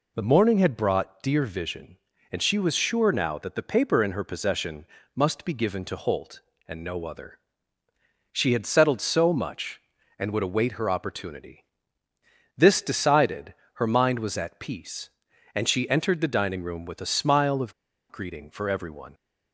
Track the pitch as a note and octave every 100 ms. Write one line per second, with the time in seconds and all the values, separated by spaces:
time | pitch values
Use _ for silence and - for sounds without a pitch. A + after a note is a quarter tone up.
0 | _ - G#2+ D3+ A3+ G#3 F#3 A2+ G#2 F#2+
1 | G2 _ C3+ D3 B2 F#2 E2 - - F#2
2 | _ _ _ - - G#3 F3+ - - A#3
3 | A3 - E2 D2+ F#2 - - D3 C#3 C3+
4 | G#2 F#2 F#2+ F2 G2+ F#2 E2+ D2+ D2 -
5 | _ - D3+ - - B2+ A2 F#2+ F2+ F#2+
6 | - E2 - - _ _ - D#2+ E2+ F2+
7 | E2 D2 - - _ _ _ _ _ _
8 | _ _ _ - C3+ A#2+ G2 - D#3 B2
9 | - D#3+ E3+ D#3+ D#2+ - - - _ _
10 | _ _ G2+ G#2 F#2+ G2+ B2 A#2 G#2+ F#2
11 | G2+ - F2+ C#2+ C2 - _ _ _ _
12 | _ _ _ _ _ - F3 - - B2+
13 | D3 D3+ B2+ D2 D2 - _ - A2+ A#2+
14 | B2+ B2 G#2+ F#2+ E2+ _ - G2 - -
15 | - _ _ _ _ - A2+ B2+ B2 C#3
16 | - E3+ D3+ A#2+ G2 F#2 F2 E2+ F2 F2
17 | F2+ - D3+ C#3+ C#3+ C#3 A#2+ _ _ _
18 | _ - F#2 D#2 D2 - G#2 G2 E2+ D2
19 | C2+ C#2+ _ _ _